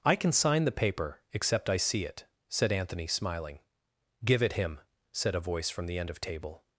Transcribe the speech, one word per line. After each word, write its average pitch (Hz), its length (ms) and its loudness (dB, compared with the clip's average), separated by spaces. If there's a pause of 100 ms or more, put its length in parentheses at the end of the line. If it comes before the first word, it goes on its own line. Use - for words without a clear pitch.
"I 160 120 6
can 185 160 2
sign 156 340 4
the 135 60 4
paper 87 500 -2 (120)
except - 360 0
I 98 80 2
see 92 280 0
it," - 200 -12 (240)
said 107 220 2
Anthony, 90 360 -2
smiling. 82 520 -4 (680)
"Give 123 160 6
it 117 120 2
him," 82 260 -2 (320)
said - 240 -2
a 90 40 0
voice 85 300 -2
from 87 160 -6
the 87 140 -4
end 85 100 -4
of 82 120 -10
table. 78 420 -8 (160)